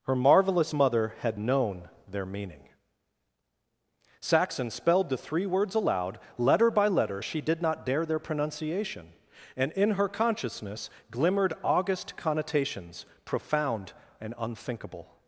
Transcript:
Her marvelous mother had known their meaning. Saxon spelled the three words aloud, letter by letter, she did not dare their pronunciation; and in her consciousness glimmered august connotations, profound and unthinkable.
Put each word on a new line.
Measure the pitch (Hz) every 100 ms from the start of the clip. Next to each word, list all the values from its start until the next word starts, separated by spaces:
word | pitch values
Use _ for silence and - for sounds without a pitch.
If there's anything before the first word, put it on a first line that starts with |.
Her | -
marvelous | 131 131 165 190 180 156
mother | 147 139 120 110 -
had | 120 104
known | 110 139 113 90 87 - -
their | 98 95
meaning. | 101 98 76 - _ _ _ _ _ _ _ _ _ _ _ _ _ _ _
Saxon | - 160 180 - 120
spelled | - - 180 170
the | 131
three | - 165 196
words | 190 202
aloud, | 220 180 95 90 110 - -
letter | 120 175 233
by | 214 208
letter, | 170 107 98
she | - 156
did | 139 160
not | 165 156
dare | 113 143 160
their | 156
pronunciation; | - 151 151 - 156 180 220 95 82 85 _ - - -
and | 135
in | - 208
her | 190 196
consciousness | - 233 220 120 - 101 107 - - _
glimmered | 117 165 196 190 -
august | - 160 180 185 - -
connotations, | 165 151 - 147 139 98 87 85 - _
profound | - 123 - 151 147 110 95 - - _
and | 110 117
unthinkable. | 117 113 - 117 101 87 82 _